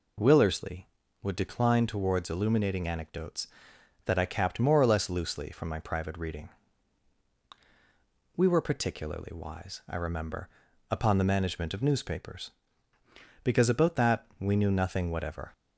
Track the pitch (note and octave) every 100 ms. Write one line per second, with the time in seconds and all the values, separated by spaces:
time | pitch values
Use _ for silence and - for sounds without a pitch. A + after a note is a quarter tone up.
0 | _ - A2 D3+ G#2 - - F2 - _
1 | _ _ G2+ F2+ F#2+ - A#2+ A#2 A#2 G#2
2 | F#2+ F#2 F2 F2 G#2+ A2+ G2+ F#2+ E2+ E2
3 | D#2+ E2 D#2 - - - - - _ _
4 | - F2+ F2+ - F#2 - B2+ D3+ B2+ G#2
5 | - F2+ E2 - C#2+ - E2+ D#2+ - D#2+
6 | D#2+ D#2+ E2 D2+ D#2 _ _ _ _ _
7 | _ _ _ _ _ - _ _ _ _
8 | _ _ _ - F3+ E3+ - D3 F#2 -
9 | D#2 E2 E2+ E2+ D#2+ D#2+ F2 - - F2+
10 | E2+ E2 D#2+ E2+ E2+ _ _ _ _ -
11 | A2 G2 F#2+ G2 F#2 - E2 F#2+ C#3 C#3
12 | - D#2+ - - - _ _ _ _ _
13 | _ - - - - B2 A#2 A#2+ E3+ -
14 | A#2+ A2+ _ - G2 G2+ G#2 F#2+ F#2 F#2
15 | F2 E2 D#2 - - _ _